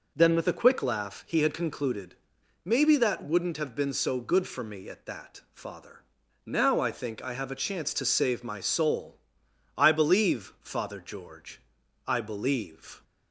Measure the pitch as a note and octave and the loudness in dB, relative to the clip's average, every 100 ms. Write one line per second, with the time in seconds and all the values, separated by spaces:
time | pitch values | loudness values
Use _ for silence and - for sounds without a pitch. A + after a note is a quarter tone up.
0 | _ C#3 E3 E3 E3 - B3 C4 B2+ A2 | _ 4 6 6 2 4 4 4 0 -2
1 | G2+ - - E3 D3+ D#3 E3+ - C#3 G#2+ | -4 -10 -2 2 2 0 -4 -2 -2 -2
2 | F2 - _ _ _ _ F3 B3 D4+ D4 | -8 -18 _ _ _ _ 0 4 6 6
3 | A3+ F3+ C#3 E3+ F3 D3+ D3 A#2 C#3+ C3 | 4 0 0 0 0 -4 -4 -2 -2 0
4 | D3 C3 A2+ F3+ D#3+ - A2 G2+ G2+ F#2+ | 0 -2 2 0 0 -8 -8 -8 -10 -12
5 | - F2+ - - _ - A2 F2 D#2+ - | -10 -12 -12 -20 _ -12 -12 -12 -18 -20
6 | _ _ _ _ - D3+ C4+ G#3 B2 - | _ _ _ _ -6 -2 0 2 -2 -2
7 | B2 A2 B2+ B2 C3 C3 - G3 C#3+ - | -6 -6 -8 -6 -6 -6 -4 -4 -4 -4
8 | B2+ - C3+ A#2+ A#2 G#2 - - D#3 A#2 | -2 0 2 0 -4 -6 -4 0 0 0
9 | D#2+ - _ _ _ _ _ - D3 D#3 | -6 -20 _ _ _ _ _ 4 4 6
10 | D3+ G3+ G#3 B2 G2 - - B2+ G#2 G2+ | 4 4 4 0 -6 -18 -6 -4 -4 -8
11 | - G2+ F2 D#2+ - - _ _ _ _ | -10 -10 -10 -16 -18 -20 _ _ _ _
12 | - B2 G#2+ G#2 B2 C3+ F2+ D#2+ - - | -4 -4 -2 -2 0 0 -4 -12 -18 -20
13 | _ _ _ | _ _ _